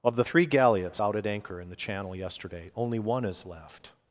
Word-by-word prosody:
Of 120 -1 +3
the 125 - +4
three 170 +8 +5
galliots 120 - +4
out 105 0 +1
at 105 - -3
anchor 105 -3 -5
in 90 0 -14
the 90 - -14
channel 95 -2 -6
yesterday, 90 -1 -10
only 115 0 -2
one 115 +3 -1
is 95 -1 -6
left.... 80 -4 -18
105 Hz, 220 wpm, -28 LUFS, 90-120 Hz, -, three